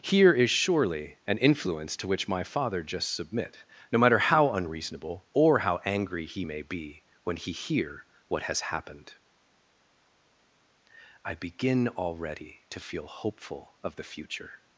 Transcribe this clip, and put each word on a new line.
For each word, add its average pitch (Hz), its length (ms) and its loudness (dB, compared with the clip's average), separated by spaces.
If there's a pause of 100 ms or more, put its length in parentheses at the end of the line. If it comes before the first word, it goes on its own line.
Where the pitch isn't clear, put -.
Here 196 300 8
is 123 160 6
surely 92 680 0 (100)
an 104 100 0
influence 92 600 2
to - 100 -8
which 95 200 -2
my 92 160 0
father 107 380 -4
just 82 340 -6
submit, - 500 -8 (260)
no 117 80 4
matter 120 180 8
how 151 340 4
unreasonable 80 840 -6
or 147 260 6
how 95 260 0
angry 92 400 -2
he 92 180 -8
may 78 200 -6
be 76 420 -10 (200)
when 87 120 -2
he - 140 -8
hear 85 540 -4 (240)
what 80 160 -2
has 78 160 -4
happened. 73 540 -8 (2000)
I 98 100 -6
begin 123 540 0
already 82 720 -6 (100)
to - 80 -12
feel 82 280 -10
hopeful - 760 -10
of 85 140 -8
the 76 80 -12
future. - 560 -14 (160)